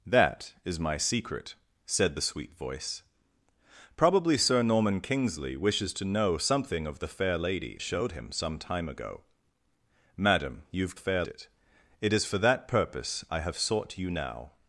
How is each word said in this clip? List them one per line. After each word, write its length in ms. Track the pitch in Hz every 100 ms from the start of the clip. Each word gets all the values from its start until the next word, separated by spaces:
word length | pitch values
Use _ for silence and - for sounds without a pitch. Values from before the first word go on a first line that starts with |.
"That 480 | - 120 80 - - _
is 140 | - 82
my 180 | 80 76
secret," 580 | - 120 - 67 - - _ _
said 320 | - - 92
the 60 | 73
sweet 360 | - - 65 -
voice. 460 | 65 67 - - _ _ _ _ _ _ _ - - -
"Probably 420 | 160 190 170 139
Sir 240 | - 127
Norman 380 | 117 113 107 95
Kingsley 560 | - 135 123 78 67 67
wishes 360 | 101 104 95
to 100 | -
know 340 | 95 104 104 80
something 480 | - 139 - 85 78
of 140 | 71
the 80 | 82
fair 280 | - 95 85
lady 420 | 87 92 58 50
showed 340 | - 92 117
him 200 | 87 55
some 280 | - 80 78
time 280 | - 90 80
ago?" 360 | 64 53 50 _ _ _ _ _ _ _ _ _ -
"Madam, 460 | 101 87 69 57 -
you've 240 | 92 92
fair 280 | - - 92 85
it. 200 | - - _ _ _ _ _
It 100 | 107
is 140 | 104 -
for 120 | 98
that 280 | 113 131 -
purpose 560 | 117 87 67 58 - -
I 100 | 82
have 180 | 82 -
sought 400 | - 107 - -
you 120 | 90
now." 420 | 85 67 58 64 _